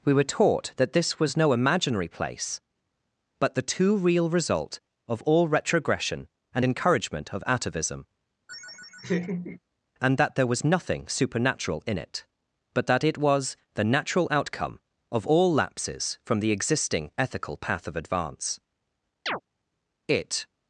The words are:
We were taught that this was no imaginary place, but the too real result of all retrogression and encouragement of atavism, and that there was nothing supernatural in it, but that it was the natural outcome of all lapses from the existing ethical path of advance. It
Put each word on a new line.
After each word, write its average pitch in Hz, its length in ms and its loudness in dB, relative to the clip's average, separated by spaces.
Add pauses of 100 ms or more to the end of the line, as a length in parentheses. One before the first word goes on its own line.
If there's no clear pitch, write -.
We 143 100 4
were 139 240 2
taught 147 400 4
that 131 160 2
this - 260 0
was 147 180 0
no 156 160 4
imaginary 123 540 2
place, - 520 -8 (800)
but 135 160 0
the 131 60 0
too 190 340 2
real 175 340 2
result 107 500 -2 (280)
of 117 160 -4
all 165 240 4
retrogression 131 800 0 (280)
and 127 100 2
encouragement 127 720 0
of 101 120 -6
atavism, 80 600 -4 (2000)
and 131 160 2
that - 180 0
there 131 120 2
was 120 160 -2
nothing 117 440 0
supernatural 120 800 -2
in 104 100 -2
it, - 280 -10 (480)
but - 140 0
that 127 160 2
it 156 140 0
was 139 380 0 (200)
the 104 80 0
natural 143 460 0
outcome 73 500 -4 (320)
of 117 140 -2
all 175 280 4
lapses - 720 -2
from 110 180 0
the 107 100 2
existing 98 680 -2
ethical 110 380 -4
path - 320 -6
of 80 80 -8
advance. 80 640 -4 (1500)
It - 380 -2 (240)